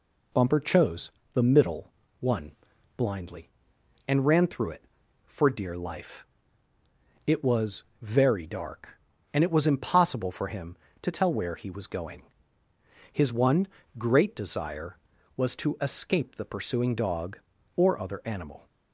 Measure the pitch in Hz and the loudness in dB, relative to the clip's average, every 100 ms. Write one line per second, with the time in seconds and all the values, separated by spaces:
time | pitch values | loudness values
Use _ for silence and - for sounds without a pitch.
0 | _ _ _ 131 127 151 - 180 120 85 | _ _ _ 2 4 2 4 4 4 -2
1 | - _ _ 131 120 143 123 78 - _ | -8 _ _ 0 6 6 4 -2 -10 _
2 | _ _ 127 107 73 _ _ _ _ - | _ _ -2 -2 -6 _ _ _ _ -4
3 | 113 98 85 85 - _ _ _ _ _ | -4 -4 -8 -14 -18 _ _ _ _ _
4 | - 135 135 165 175 - 90 - _ _ | -2 0 4 4 2 0 -6 -6 _ _
5 | _ _ _ - 143 110 92 87 87 78 | _ _ _ 2 2 2 -6 -6 -8 -10
6 | - - - _ _ _ _ _ _ _ | -14 -20 -20 _ _ _ _ _ _ _
7 | _ _ - 160 131 120 110 - _ _ | _ _ -2 0 2 0 0 -4 _ _
8 | 104 120 139 101 80 98 82 - - - | 0 4 4 2 -4 -8 -8 -12 -20 -20
9 | _ _ _ 143 170 160 151 135 - 180 | _ _ _ 0 2 2 2 0 2 4
10 | 175 113 92 - 92 101 85 90 _ _ | 4 0 -6 -6 -6 -6 -10 -14 _ _
11 | - - 185 123 87 82 101 92 - 95 | -8 0 0 0 -2 -4 -8 -10 -8 -8
12 | 80 69 - _ _ _ _ _ _ - | -8 -14 -20 _ _ _ _ _ _ -20
13 | - - 139 117 127 156 190 - _ 117 | -8 0 0 2 4 4 0 -8 _ -6
14 | 117 131 202 - 98 104 78 76 80 - | 4 4 4 -4 -4 -4 -4 -8 -10 -14
15 | _ _ _ - 127 - 151 - 139 - | _ _ _ -4 -2 0 -4 -2 -2 0
16 | - 185 127 - 101 101 - 120 123 117 | 0 -2 -2 -8 -8 -4 -2 0 0 -2
17 | 104 82 87 - _ _ _ - 185 185 | -2 -2 -6 -12 _ _ _ 2 2 2
18 | 95 98 113 98 78 - _ _ _ | -6 -8 -8 -8 -10 -16 _ _ _